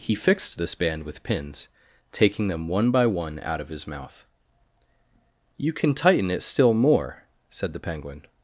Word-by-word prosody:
He 110 - -1
fixed 190 - +2
this 85 0 -2
band 80 -3 -2
with 75 -1 -12
pins, 70 0 -5 0.4
taking 105 0 +2
them 80 -3 -4
one 100 +8 +2
by 125 0 +4
one 85 -8 -2
out 80 -2 -4
of 75 - -12
his 75 -1 -8
mouth. 70 -3 -13 1.3
"You 155 +3 -2
can 150 -2 +1
tighten 150 - +4
it 90 - -2
still 125 -4 +5
more," 125 +7 +2 0.3
said - - -5
the - - -9
penguin. 75 -3 -9
90 Hz, 170 wpm, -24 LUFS, 75-120 Hz, 1.3 s, still